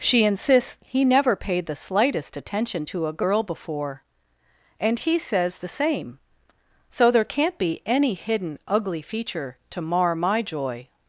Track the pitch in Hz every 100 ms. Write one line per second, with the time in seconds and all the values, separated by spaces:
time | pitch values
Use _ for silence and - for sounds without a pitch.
0 | - 247 214 196 - 254 - - _ 262
1 | 262 254 262 208 - 180 175 147 - 190
2 | 262 202 - - - 202 233 175 151 180
3 | 156 156 185 208 202 165 - 147 143 135
4 | _ _ _ _ _ _ _ _ 214 233
5 | 330 330 - 196 180 - 180 - 302 240
6 | 120 127 _ _ _ _ _ _ _ -
7 | 240 233 214 - 320 - 175 165 - 262
8 | 285 185 - 220 175 147 - 208 196 170
9 | - 220 226 170 135 - _ - 160 175
10 | 175 165 175 220 220 151 135 120 131 _